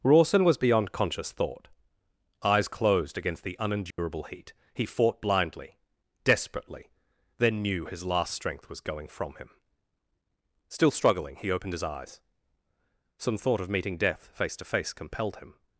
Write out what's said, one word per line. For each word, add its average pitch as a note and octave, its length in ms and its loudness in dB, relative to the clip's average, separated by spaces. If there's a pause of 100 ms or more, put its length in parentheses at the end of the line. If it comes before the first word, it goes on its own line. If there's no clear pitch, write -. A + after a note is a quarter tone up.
Rawson D#3+ 400 6
was E3+ 140 4
beyond A2+ 340 2
conscious - 400 -2
thought. - 360 -4 (760)
Eyes G#2 240 4
closed F#2+ 520 0
against E2+ 240 -4
the F#2 140 -8
unendurable E2+ 680 -4
heat, - 300 -16 (200)
he A#2 120 -2
fought A#2 340 2
blindly, F2+ 580 -2 (460)
desperately, - 680 -2 (460)
then A2 240 2
knew F#2+ 260 -2
his F2 180 -10
last F2 300 0
strength - 340 -8
was - 140 -12
going D2+ 260 -6
from - 280 -8
him. - 140 -18 (1160)
Still - 240 2
struggling E2 460 0
he G2 120 -6
opened F#2 220 -2
his E2+ 120 -6
eyes; C#2+ 360 -10 (960)
some A2 200 -4
thought A2 240 0
of F2+ 80 -6
meeting F#2+ 260 -2
death F#2 380 -2
face - 240 -4
to - 80 -16
face - 260 -4
compelled G2 460 -8
him. - 160 -20 (260)